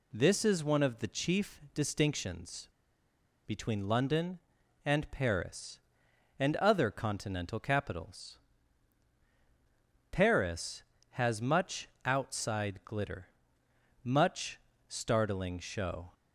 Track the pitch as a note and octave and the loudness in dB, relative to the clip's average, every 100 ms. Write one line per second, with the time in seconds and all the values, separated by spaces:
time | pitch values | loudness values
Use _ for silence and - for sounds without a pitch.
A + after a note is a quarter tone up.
0 | _ G#2+ D3 G3+ A3 F3+ D3 D3 C#3 A2+ | _ 2 4 4 2 2 2 4 2 0
1 | - - - F#3+ G3 - D3 - C#3+ - | -6 -4 0 0 0 -10 -8 -4 -2 2
2 | D3+ - - E2+ E2+ - - _ _ _ | 2 2 -6 -8 -12 -14 -16 _ _ _
3 | _ _ _ _ - G#2+ - G#2 G2 A2+ | _ _ _ _ -6 -4 -2 -2 2 2
4 | C3 D#3 F3 F3+ _ _ _ _ D3 D3 | 2 0 0 -8 _ _ _ _ 0 0
5 | C#3+ - C3 F#2+ F2 - - - _ _ | 0 -2 2 2 -2 -10 -14 -16 _ _
6 | _ _ _ - C#3 D#3 G3 G3+ A#2 - | _ _ _ -2 0 4 4 4 2 0
7 | A2 G2+ G2+ F#2 F2 A2 - C#3 - F2 | -4 -4 -4 -6 -4 -6 0 -2 -2 -8
8 | E2+ - - - _ _ _ _ _ _ | -8 -14 -18 -20 _ _ _ _ _ _
9 | _ _ _ _ _ _ _ _ _ _ | _ _ _ _ _ _ _ _ _ _
10 | _ - G#3+ F#3+ F#2 E2 - - _ _ | _ 4 6 6 2 -2 -8 -12 _ _
11 | _ - A#2+ A2 B2 D#3+ F#3 - - _ | _ -2 0 0 2 2 0 -8 -12 _
12 | B2+ C#3 B2+ - - G#2+ G#2 F#2+ - G#2 | 0 0 -2 -6 -2 -2 -2 -6 -8 -4
13 | G2 F2+ F2 _ _ _ _ _ _ _ | -4 -6 -12 _ _ _ _ _ _ _
14 | A#2+ C3+ F3+ - - - _ _ _ - | 0 4 2 0 -10 -10 _ _ _ -10
15 | - A2+ G#2+ F#2+ F2+ F2+ - - F2+ E2+ | 0 2 2 0 -2 -4 -6 -4 -4 -4
16 | F2 _ _ | -10 _ _